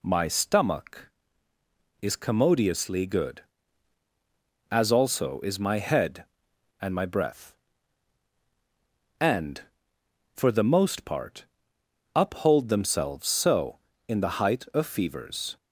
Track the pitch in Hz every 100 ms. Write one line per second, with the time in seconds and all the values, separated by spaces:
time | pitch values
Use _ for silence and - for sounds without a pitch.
0 | 92 90 82 - - 208 110 71 - -
1 | - _ _ _ _ _ _ _ _ _
2 | 101 - - 110 147 156 101 85 - 92
3 | 92 98 67 - _ _ _ _ _ _
4 | _ _ _ _ _ _ _ 113 110 120
5 | 131 - 69 67 98 95 98 104 - 151
6 | 82 - - _ _ _ _ _ 98 92
7 | 92 98 67 - - _ _ _ _ _
8 | _ _ _ _ _ _ _ _ _ _
9 | _ _ 160 101 76 69 - _ _ _
10 | _ _ _ - 131 110 107 175 196 -
11 | - 73 - - - _ _ _ _ _
12 | _ - 196 - 156 151 117 104 95 -
13 | 71 71 - - 180 110 65 - _ _
14 | - 107 92 - 101 123 - 147 156 -
15 | 85 69 - - - - _